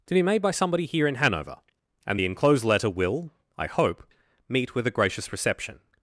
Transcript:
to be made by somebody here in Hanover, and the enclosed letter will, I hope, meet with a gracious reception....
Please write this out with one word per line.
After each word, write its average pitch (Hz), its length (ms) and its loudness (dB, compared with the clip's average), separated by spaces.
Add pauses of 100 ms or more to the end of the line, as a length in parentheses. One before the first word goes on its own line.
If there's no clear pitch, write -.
to - 60 -4
be 185 80 4
made 196 200 2
by 220 100 0
somebody 175 340 0
here 151 220 0
in 139 80 0
Hanover, 104 420 0 (480)
and 101 140 -2
the 95 80 0
enclosed 117 400 2
letter 107 240 2
will, 95 420 -2 (260)
I - 100 -4
hope, 117 400 -2 (420)
meet 127 260 -2
with 120 120 -2
a 117 40 2
gracious 104 420 -2
reception.... - 480 -6 (220)